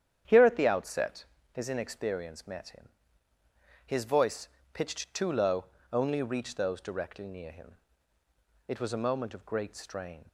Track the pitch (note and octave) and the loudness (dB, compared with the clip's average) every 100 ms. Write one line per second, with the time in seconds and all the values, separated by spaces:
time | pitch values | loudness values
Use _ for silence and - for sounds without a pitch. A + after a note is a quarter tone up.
0 | _ _ - A3 A#3+ A#3 B2+ F#2+ - - | _ _ 6 10 10 6 4 2 -2 -2
1 | - - - _ _ - A#2+ B2+ A2 - | -2 -4 -20 _ _ -8 -4 -4 -6 -4
2 | A2+ F#2+ E2+ D#2 - F2+ - - - _ | -2 -2 -6 -14 -12 -12 -12 -20 -20 _
3 | _ _ _ _ _ _ _ - - C3+ | _ _ _ _ _ _ _ -20 -4 -4
4 | A2+ C#3+ A#2 - - _ _ - D#3 - | 2 4 4 0 -14 _ _ -6 -6 -6
5 | - - F#3+ C3 G2 F#2 - _ _ A#2+ | -8 -4 0 2 2 2 -4 _ _ 0
6 | C#3 D3 B2 B2 A#2+ - A2 A2+ - F#2 | 0 -2 -2 -4 -6 -4 -2 -2 -6 -6
7 | E2 - G2 F#2 E2 E2+ - F2 _ _ | -8 -10 -12 -12 -14 -16 -20 -20 _ _
8 | _ _ _ _ _ _ - B2 A#2 A2+ | _ _ _ _ _ _ -10 -6 -4 -2
9 | A#2 C3 A#2 G2 - A2+ G#2 - - G2 | -2 -2 -6 -10 -4 -4 -4 -12 -10 -10
10 | F2+ E2 - | -10 -14 -18